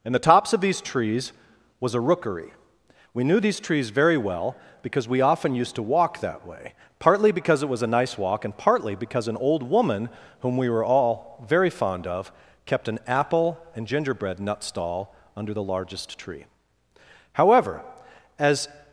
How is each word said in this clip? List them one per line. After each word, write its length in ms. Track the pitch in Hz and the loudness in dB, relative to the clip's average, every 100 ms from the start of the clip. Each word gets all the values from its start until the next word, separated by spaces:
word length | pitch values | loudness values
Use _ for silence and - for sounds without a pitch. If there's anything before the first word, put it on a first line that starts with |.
In 100 | 117 | 0
the 60 | 123 | 2
tops 340 | 151 180 202 | 8 8 6
of 80 | 214 | 0
these 200 | 190 180 | 0 -2
trees 500 | - 135 110 117 131 - _ _ _ _ | -4 -2 0 -2 -4 -16 _ _ _ _
was 140 | 123 | -2
a 80 | 117 | 0
rookery; 520 | 123 175 117 87 85 - _ _ _ _ _ | 2 0 0 -8 -12 -20 _ _ _ _ _
we 100 | 120 | -2
knew 160 | 131 196 | 2 4
these 200 | 208 - | 2 -2
trees 320 | - 151 117 | -2 -2 0
very 260 | 110 160 156 | 2 4 2
well, 380 | 104 87 107 - - - | 0 -4 -6 -8 -20 -14
because 260 | 120 143 113 | -6 -6 -2
we 140 | 127 | 2
often 320 | 135 160 156 | 2 2 -2
used 220 | 123 120 | -4 -4
to 80 | - | -6
walk 380 | 107 156 170 - | -2 0 0 -2
that 260 | 95 - 87 | -8 -8 -16
way, 260 | 80 - _ - _ | -16 -18 _ -20 _
partly 340 | 160 202 214 | 4 6 4
because 300 | 180 160 151 | 2 2 2
it 80 | 143 | 2
was 140 | 120 | -2
a 100 | 117 | 0
nice 240 | 120 127 - | 0 0 -2
walk, 260 | 95 104 | -2 -2
and 140 | - - | -4 0
partly 380 | - 233 110 | 2 2 -2
because 320 | 98 117 123 113 | -8 -4 -4 -4
an 100 | 110 | -2
old 240 | 135 160 | 0 -2
woman, 480 | 123 208 202 101 113 - - _ | 0 0 2 -2 -6 -12 -20 _
whom 180 | 127 127 | -4 -2
we 120 | 127 | 0
were 140 | 113 | 0
all 600 | 113 135 120 113 - - 110 | 2 2 2 -2 -10 -20 0
very 220 | 165 185 | 2 2
fond 380 | - 104 92 87 | 0 -4 -4 -6
of, 240 | 90 98 - - _ | -8 -8 -18 -20 _
kept 220 | - 131 - | -4 -4 -4
an 120 | 110 | -8
apple 540 | - 127 143 165 165 160 - | -2 -2 0 0 0 -4 -14
and 100 | 113 | -12
gingerbread 540 | 110 139 143 107 98 90 | -4 -4 -4 -4 -6 -6
nut 240 | 101 104 | -6 -6
stall 500 | - 101 87 87 98 _ _ | -8 -6 -6 -6 -10 _ _
under 180 | - 107 | -12 -8
the 120 | 107 | -6
largest 540 | 98 95 92 95 - - | -4 -4 -6 -12 -14 -16
tree. 280 | - 76 - _ _ _ _ _ - - _ | -14 -16 -18 _ _ _ _ _ -20 -20 _
However, 480 | - 175 247 98 78 - - - - _ - | 4 6 6 4 -8 -14 -20 -20 -20 _ 0
as 320 | 147 139 - - - | 2 2 -4 -14 -20